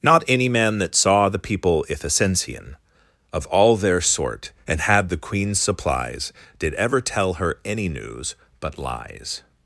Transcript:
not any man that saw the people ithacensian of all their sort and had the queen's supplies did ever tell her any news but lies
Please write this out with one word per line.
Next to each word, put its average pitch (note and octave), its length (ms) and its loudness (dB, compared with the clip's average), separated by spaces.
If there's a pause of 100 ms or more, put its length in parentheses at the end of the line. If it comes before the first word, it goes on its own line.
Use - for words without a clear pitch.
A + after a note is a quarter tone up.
not D#3+ 240 6
any B2+ 220 2
man A2+ 300 2
that F2+ 160 -2
saw G2 340 6
the F#2 100 -4
people F2 480 0
ithacensian C#2+ 880 -2 (560)
of D#2 160 -4
all G#2 300 6
their F#2 240 2
sort - 500 -4 (140)
and D2 160 -2
had G2+ 280 2
the F2 80 -4
queen's G2+ 420 -4
supplies B1 760 -4 (240)
did D#2 160 -4
ever A#2+ 280 0
tell F#2+ 340 -2
her E2 280 -4
any G#2 240 -4
news A#1 480 -8 (240)
but D#2 200 -8
lies - 640 -10 (220)